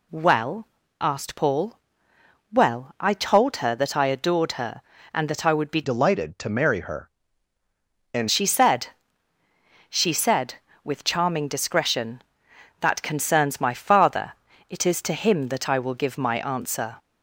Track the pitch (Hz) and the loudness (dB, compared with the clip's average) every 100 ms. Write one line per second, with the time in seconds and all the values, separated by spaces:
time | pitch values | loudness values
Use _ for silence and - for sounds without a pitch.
0 | _ 160 165 123 120 202 - _ _ _ | _ 0 4 4 0 -8 -14 _ _ _
1 | 147 139 - - 151 139 208 - _ _ | -2 -2 -8 -2 0 0 -4 -10 _ _
2 | _ _ _ _ _ 226 170 120 131 - | _ _ _ _ _ 2 4 2 -10 -4
3 | 95 - - 190 262 - 120 117 139 151 | -4 -2 4 4 4 0 -2 0 -2 0
4 | 139 131 170 175 165 - 117 - _ - | 0 0 0 0 0 -4 -8 -8 _ -20
5 | - - 151 151 165 156 151 160 143 120 | -8 -4 -4 0 2 2 0 -2 -2 2
6 | 151 190 80 - 117 110 151 101 - 73 | 2 2 -4 -8 -4 0 0 0 -4 -10
7 | - _ _ _ _ _ _ _ _ _ | -12 _ _ _ _ _ _ _ _ _
8 | _ 120 110 - 196 - 254 123 - _ | _ -4 -2 0 0 4 4 4 -4 _
9 | _ _ _ _ _ _ _ _ _ - | _ _ _ _ _ _ _ _ _ -2
10 | 175 156 - 185 127 - _ _ 143 139 | -2 0 2 2 0 -10 _ _ -8 -4
11 | - 175 175 165 147 139 - 170 151 131 | -2 0 0 0 -4 -4 -2 0 0 -4
12 | 113 123 _ _ _ - - _ 165 - | -6 -10 _ _ _ -20 -20 _ -2 -2
13 | - 151 - 160 143 - 127 123 - 202 | -4 -4 2 2 2 0 -4 -4 4 6
14 | 165 - - - _ _ _ 175 180 175 | 6 2 -8 -14 _ _ _ -4 -2 -2
15 | - 156 220 180 127 131 - 135 127 127 | -4 0 2 2 0 -4 0 0 0 -4
16 | 139 135 123 117 139 131 120 - 110 - | -4 -2 -2 -2 -4 -6 -6 -6 -6 -8
17 | _ _ | _ _